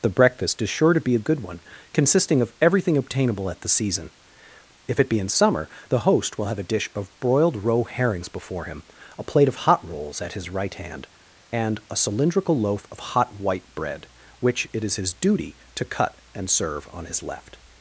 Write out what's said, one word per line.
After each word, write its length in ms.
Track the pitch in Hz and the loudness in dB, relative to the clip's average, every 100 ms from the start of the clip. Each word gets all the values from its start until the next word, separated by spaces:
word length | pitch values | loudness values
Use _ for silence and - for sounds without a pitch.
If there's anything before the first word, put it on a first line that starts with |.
The 80 | 107 | 0
breakfast 520 | 92 127 - 90 - | 4 4 4 -4 -2
is 80 | 107 | -4
sure 240 | - 156 | 2 4
to 80 | 165 | 4
be 120 | 127 | 2
a 120 | 120 | 0
good 160 | 107 151 | 2 -2
one, 200 | 92 87 - - - | -2 -12 -16 -20 -2
consisting 480 | - 139 - - 139 | 2 4 4 4 2
of 120 | 117 - | 2 4
everything 380 | 170 190 175 147 | 4 4 2 0
obtainable 520 | 131 135 127 101 95 | 0 0 0 0 -4
at 120 | 82 | -6
the 80 | - | 0
season. 400 | - 104 87 - - - - - - - - - | 2 2 -2 -8 -18 -20 -20 -20 -20 -20 -16 -4
If 120 | 120 | 0
it 100 | 131 | 2
be 100 | 110 | 2
in 100 | 95 | 0
summer, 400 | - 214 104 78 - - | 2 2 2 -6 -12 -2
the 100 | 123 | 0
host 400 | 175 147 - - | 4 2 0 -6
will 60 | |
have 140 | 101 101 | -4 -4
a 100 | 90 | -2
dish 200 | 110 - | -2 -2
of 160 | 104 101 - | -8 -10 -4
broiled 380 | 127 135 170 120 | 0 2 2 0
roe 260 | 107 117 | 0 0
herrings 460 | 113 - 123 92 85 | 0 0 0 0 -6
before 360 | 92 - 90 | -12 -8 -8
him, 200 | 82 78 - - - - | -8 -12 -16 -20 -18 -12
a 60 | |
plate 240 | - 147 135 | 0 4 4
of 180 | - - | 4 2
hot 200 | 127 85 | 2 0
rolls 340 | 80 73 - | -8 -8 -8
at 120 | 85 | -8
his 160 | 104 87 | -8 -8
right 240 | 95 101 | -6 -6
hand, 360 | - - 71 - - - - - | -8 -12 -12 -14 -20 -20 -20 -6
and 300 | 117 113 110 - | -2 -2 -4 -6
a 60 | 135 | -4
cylindrical 600 | - 104 156 190 185 147 | -2 0 2 0 0 0
loaf 280 | 101 101 - | 0 -2 -6
of 80 | - | -16
hot 420 | - 123 - 101 | -2 0 0 -2
white 340 | 98 95 - | -2 -2 -6
bread 320 | - 78 73 - - - - | -8 -6 -8 -14 -20 -20 -2
which 300 | 123 120 - | -2 -2 -6
it 100 | 113 | -4
is 120 | 104 - | -4 -4
his 180 | 92 | -6
duty 420 | - 190 208 - - - | -2 0 0 -2 -14 -16
to 80 | - | -8
cut 360 | - - - - - | -8 -2 -2 -2 -16
and 160 | - 92 | -8 -2
serve 360 | - 82 73 - | 0 0 -4 -10
on 140 | 85 82 | -14 -6
his 160 | - | -6
left. 340 | 76 71 - - - - | -6 -10 -14 -20 -20 -20